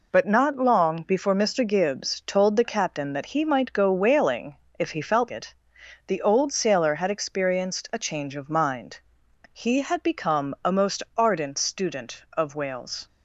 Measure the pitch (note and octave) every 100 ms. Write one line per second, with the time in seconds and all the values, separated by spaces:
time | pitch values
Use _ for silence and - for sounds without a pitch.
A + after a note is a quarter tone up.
0 | _ F#3 G#3 A3 D4 C4+ B3+ A3 E3 E3
1 | D#3+ F#3 G3+ F#3+ G#3 - A3 G#3 D#3+ C3
2 | - - - G3+ G3+ G#3 A#3+ G#3+ F3+ -
3 | C#3+ C#3 - C#4+ D#4 C#4 B3+ - G3 F#3
4 | G#3 D4 E3+ A#2 - C#3+ _ _ F3 D#3+
5 | - G#3+ A3+ - - _ _ - - -
6 | - F#3+ G#3 A3 C#4+ - A3+ F#3+ D#3 D3+
7 | F#3+ G#3 - G3 F#3 F#3 F#3 F3 - A3+
8 | - D3+ C#3+ C#3+ C#3 D#3+ D3 B2+ E2+ -
9 | _ _ _ _ - - A3+ C4 C4+ F4
10 | - - E3+ D3+ C#3 - F3 F#3+ G3 -
11 | - - A3+ F3 C#3+ C#3 - - F#3 C#3
12 | A2+ - _ - D3+ D3 C#3 B2+ B2+ -
13 | - _